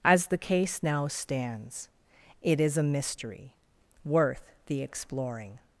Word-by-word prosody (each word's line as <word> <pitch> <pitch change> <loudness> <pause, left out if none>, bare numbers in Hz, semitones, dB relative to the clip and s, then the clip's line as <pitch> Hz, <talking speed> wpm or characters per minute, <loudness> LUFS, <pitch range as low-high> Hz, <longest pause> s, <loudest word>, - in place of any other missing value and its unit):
As 180 0 +8
the 180 - +1
case 185 +1 +1
now 145 -2 +1
stands, 120 -5 -5 0.5
it 160 -2 +3
is 155 0 +3
a 160 - +4
mystery, 140 -3 -3 0.5
worth 155 -2 +2
the 140 -2 -3
exploring." 125 -6 -7
145 Hz, 125 wpm, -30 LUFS, 125-160 Hz, 0.5 s, As